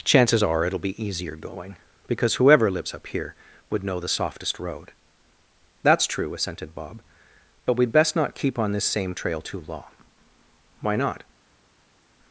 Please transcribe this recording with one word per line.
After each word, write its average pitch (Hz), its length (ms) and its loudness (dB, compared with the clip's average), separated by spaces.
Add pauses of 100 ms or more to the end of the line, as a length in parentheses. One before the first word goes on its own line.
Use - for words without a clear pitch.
Chances 120 400 6
are 82 240 2
it'll 92 140 -2
be 98 240 -4
easier 87 320 -6
going, 92 400 -12 (320)
because 117 280 0
whoever 127 360 6
lives 90 240 -6
up - 120 -16
here 80 280 -8 (340)
would 104 140 -2
know 95 160 -4
the 87 100 -6
softest - 480 -4
road." 85 360 -10 (880)
"That's 156 240 4
true," 80 280 -4
assented 82 380 -8
Bob; 78 300 -12 (640)
"but 123 100 2
we'd 120 160 4
best 151 240 4
not 156 180 0
keep - 260 -2
on 104 120 0
this 101 140 0
same 92 280 -2
trail 82 280 -4
too 82 260 -10
long." 80 220 -10 (920)
"Why 107 160 0
not?" 120 300 -2 (1040)